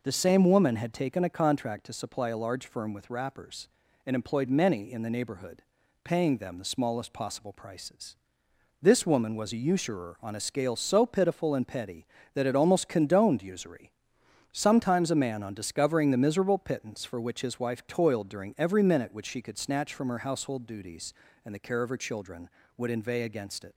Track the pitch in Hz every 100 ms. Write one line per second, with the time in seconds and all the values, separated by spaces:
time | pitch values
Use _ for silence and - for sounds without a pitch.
0 | 135 - 185 190 180 196 156 110 113 -
1 | 131 180 175 - 156 143 117 104 - -
2 | - - 120 113 113 127 - 127 107 101
3 | - 120 135 - - - - _ _ _
4 | - 127 - 143 131 139 185 120 101 117
5 | 113 120 120 95 90 - _ _ _ _
6 | - 175 170 120 95 87 - - 120 117
7 | - - 104 - 101 - 104 95 - _
8 | - _ _ _ _ _ _ _ 170 247
9 | 185 139 110 110 107 113 139 185 - 98
10 | 87 87 113 104 - 143 131 113 - 196
11 | 240 - 175 - 160 139 120 135 101 82
12 | _ - _ 143 135 135 165 185 - 175
13 | 147 185 220 120 98 92 - 85 - _
14 | _ _ _ _ _ - 208 226 202 180
15 | 165 160 123 107 98 101 - - 147 165
16 | 147 123 143 160 190 196 - 131 110 104
17 | - 123 117 117 127 - 120 123 - -
18 | 165 120 98 101 98 - 170 208 190 156
19 | 113 107 - 131 - 101 - 143 151 -
20 | 131 117 135 131 - 135 113 107 90 82
21 | - _ _ _ 113 101 - 120 120 127
22 | - 110 92 85 85 _ _ - 120 117
23 | 107 120 117 107 101 - 92